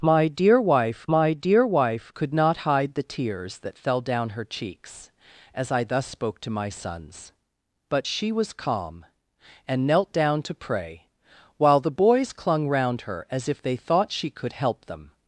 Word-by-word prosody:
My 160 0 +5
dear 190 - +6
wife 130 - +2
my 160 0 +4
dear 195 - +4
wife 130 - 0
could 155 -1 -4
not 160 +1 +3
hide 140 -1 0
the 145 - -3
tears 100 -8 -6
that - - -11
fell 125 -2 -1
down 120 -2 -3
her 115 +2 -8
cheeks 105 -3 -11 0.4
as 130 -1 -5
I 125 -2 +1
thus 130 +4 -1
spoke 115 -3 -7
to 120 - -9
my 105 -2 -4
sons, 85 -5 -12 0.6
but - - -1
she 215 +1 -2
was 220 -2 -2
calm, 85 -3 -5 0.6
and 130 0 0
knelt 170 +7 +3
down 150 -2 +2
to 180 - -7
pray, 85 - -7 0.5
while 145 -2 +6
the 160 - -1
boys 235 - +4
clung 155 -5 -1
round 125 -4 0
her - - -9
as 130 +2 -4
if 145 - -4
they 130 -2 -2
thought 170 +10 +1
she 160 - -3
could - - -8
help - - -3
them. 75 -2 -14
140 Hz, 180 wpm, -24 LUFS, 115-160 Hz, 0.6 s, dear